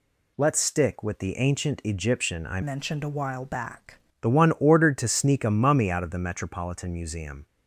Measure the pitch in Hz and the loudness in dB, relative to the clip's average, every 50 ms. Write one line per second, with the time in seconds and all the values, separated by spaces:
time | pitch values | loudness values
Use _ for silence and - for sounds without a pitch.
0 | _ _ _ _ _ _ _ - 143 156 - - - - - 156 139 107 - - | _ _ _ _ _ _ _ 0 0 2 2 0 -2 0 2 2 2 2 0 -4
1 | - 107 101 _ 98 95 - - 127 139 143 - - 151 127 - - 107 104 90 | -6 -6 -6 _ -4 -4 -2 0 0 0 0 0 -2 -4 -4 -2 -4 -4 -4 -2
2 | 90 113 123 - - - 90 82 80 - - 95 - 143 135 143 - - 165 147 | 0 0 0 0 -2 -6 -6 -6 -8 -6 -6 -4 -4 -4 -6 -8 -6 -6 -6 -6
3 | 147 147 143 147 139 135 131 127 131 135 147 127 117 - - - _ - - _ | -6 -6 -6 -6 -6 -6 -6 -8 -8 -8 -8 -8 -8 -8 -12 -16 _ -20 -20 _
4 | _ _ _ _ - 113 123 151 165 165 165 - 139 147 160 165 160 156 135 - | _ _ _ _ 0 2 6 6 6 6 4 4 6 6 6 8 6 4 4 2
5 | - 107 - - - 139 143 131 - 110 104 107 117 139 147 139 110 92 87 87 | -2 -2 -2 0 2 2 2 2 2 0 2 4 4 4 4 4 2 2 0 -2
6 | 90 80 87 90 90 87 87 - - 87 - 92 87 87 87 - - 90 85 85 | -4 -4 -6 -4 -4 -4 -4 -6 -8 -8 -6 -8 -6 -6 -8 -8 -8 -6 -6 -6
7 | 85 78 80 82 78 73 69 69 73 _ _ _ _ | -6 -8 -8 -10 -10 -10 -12 -16 -18 _ _ _ _